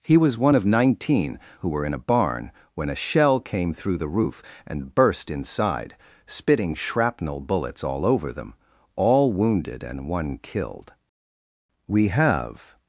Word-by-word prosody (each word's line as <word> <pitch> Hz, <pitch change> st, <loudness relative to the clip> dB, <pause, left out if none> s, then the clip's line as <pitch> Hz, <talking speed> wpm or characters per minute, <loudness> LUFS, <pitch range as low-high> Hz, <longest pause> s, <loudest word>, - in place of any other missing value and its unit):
He 160 Hz, 0 st, +7 dB
was 155 Hz, -7 st, +4 dB
one 140 Hz, +4 st, +5 dB
of -, -, +4 dB
nineteen 115 Hz, +4 st, +2 dB, 0.2 s
who -, -, -3 dB
were 75 Hz, -1 st, -2 dB
in 75 Hz, -, -3 dB
a 70 Hz, -, -4 dB
barn -, -, 0 dB, 0.2 s
when 75 Hz, -, -5 dB
a 70 Hz, -, -3 dB
shell 140 Hz, -, +3 dB
came 90 Hz, -8 st, -3 dB
through 90 Hz, 0 st, -3 dB
the 80 Hz, -, -5 dB
roof 110 Hz, +8 st, -2 dB, 0.2 s
and 70 Hz, -3 st, -9 dB
burst -, -, +3 dB
inside, 70 Hz, -2 st, -3 dB, 0.3 s
spitting 105 Hz, -, +1 dB
shrapnel 85 Hz, -6 st, -2 dB
bullets 70 Hz, -, -4 dB
all 65 Hz, +1 st, -3 dB
over -, -, +1 dB
them; -, -, -12 dB, 0.4 s
all 135 Hz, +2 st, +5 dB
wounded 105 Hz, -4 st, -1 dB
and 65 Hz, +3 st, -9 dB
one 80 Hz, -6 st, -4 dB
killed. -, -, -8 dB, 0.9 s
We 105 Hz, +2 st, +3 dB
have 75 Hz, -, 0 dB
90 Hz, 155 wpm, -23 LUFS, 70-120 Hz, 0.9 s, He